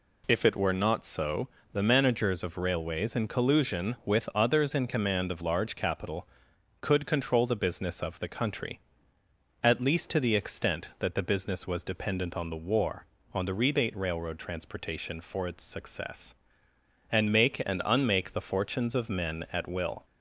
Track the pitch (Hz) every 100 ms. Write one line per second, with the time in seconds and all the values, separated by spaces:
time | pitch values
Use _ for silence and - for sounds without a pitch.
0 | _ _ - 117 113 101 98 92 107 113
1 | - - 76 78 131 _ _ 104 104 127
2 | 135 113 101 90 87 90 90 87 82 80
3 | 110 123 110 - 123 151 131 87 95 120
4 | - 107 - 104 117 156 143 143 127 120
5 | 101 92 92 87 82 87 110 - 90 78
6 | - 80 - _ _ _ _ _ - 147
7 | 143 147 - 123 120 113 92 - 92 -
8 | 85 - 90 - 113 - - - _ _
9 | _ _ _ _ _ _ 120 110 127 165
10 | - 156 123 104 - - 101 82 - -
11 | 92 - 90 98 - 92 - 87 - 90
12 | - 92 90 90 85 80 85 107 85 80
13 | - _ _ 98 90 95 131 147 117 -
14 | 95 85 82 80 - 85 - - - 82
15 | - 82 - 95 90 87 - - - -
16 | - - - - _ _ _ _ _ _
17 | _ 110 107 110 123 - - 92 - 123
18 | 131 95 - 95 - 95 98 - 117 127
19 | 113 92 85 80 - 90 - 90 85 -
20 | _ _